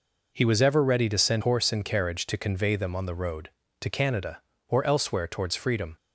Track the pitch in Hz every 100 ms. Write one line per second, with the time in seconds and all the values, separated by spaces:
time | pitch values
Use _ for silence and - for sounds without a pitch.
0 | _ _ _ - 117 107 135 147 135 123
1 | 113 104 - 113 120 123 - 107 95 107
2 | 87 85 - 104 104 92 104 104 95 92
3 | 95 87 90 80 78 _ _ _ 101 -
4 | 139 113 87 - _ _ _ 120 143 143
5 | - 98 85 - 90 - 131 113 85 80
6 | _